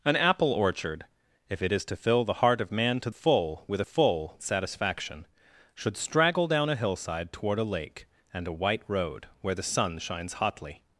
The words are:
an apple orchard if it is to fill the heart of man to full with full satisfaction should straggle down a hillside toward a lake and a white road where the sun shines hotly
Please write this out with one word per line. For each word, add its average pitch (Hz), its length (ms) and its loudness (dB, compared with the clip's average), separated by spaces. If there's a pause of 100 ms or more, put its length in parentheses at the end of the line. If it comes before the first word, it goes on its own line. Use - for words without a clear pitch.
an 147 120 2
apple 165 360 4
orchard 90 540 0 (420)
if 98 140 -4
it 92 100 2
is 98 140 0
to 95 100 -6
fill 117 300 2
the 101 160 0
heart 120 180 6
of 104 120 -4
man 117 300 0
to - 80 -4
full 95 580 0
with 101 140 -2
full 95 600 0
satisfaction 92 840 -4 (480)
should 104 220 -4
straggle 165 520 2
down 151 200 2
a 151 80 0
hillside 87 560 -4
toward 104 260 -2
a 113 60 0
lake 92 420 -6 (280)
and 90 120 -6
a 90 60 -6
white 98 360 0
road 85 400 -4 (120)
where 95 140 -2
the 92 80 -4
sun 90 360 -2
shines 87 360 -8
hotly - 480 -4 (180)